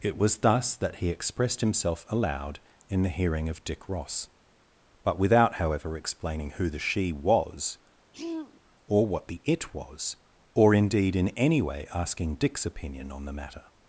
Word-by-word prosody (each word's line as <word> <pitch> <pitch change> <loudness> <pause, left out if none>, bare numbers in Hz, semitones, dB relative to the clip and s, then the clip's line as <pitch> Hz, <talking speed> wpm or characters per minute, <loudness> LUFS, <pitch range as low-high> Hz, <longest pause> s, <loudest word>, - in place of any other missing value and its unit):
It 105 - -2
was 105 +1 +3
thus 125 +2 +4
that - - -3
he 90 - -2
expressed 125 +7 -1
himself 85 -7 0
aloud 70 -11 -2 0.3
in 95 -1 +1
the 95 -2 -1
hearing 80 -4 -1
of 80 +1 -7
Dick - - -8
Ross; - - -5 0.7
but 85 - 0
without 115 +4 +6
however 80 -1 -2
explaining 75 -1 -5
who 90 -3 -2
the 75 - -8
she 90 +2 0
was, 70 -3 +1 1.1
or 105 +1 +5
what 90 -5 -4
the 85 0 -10
it 160 +3 -1
was, - - -6 0.4
or 105 -2 +8
indeed 105 -2 +4
in 95 +1 +2
any 140 +6 +3
way - - -5
asking 85 -2 -3
Dick's - - 0
opinion 65 -1 -9
on 70 +1 -11
the 70 - -9
matter. 70 0 -12
90 Hz, 165 wpm, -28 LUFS, 80-110 Hz, 1.1 s, or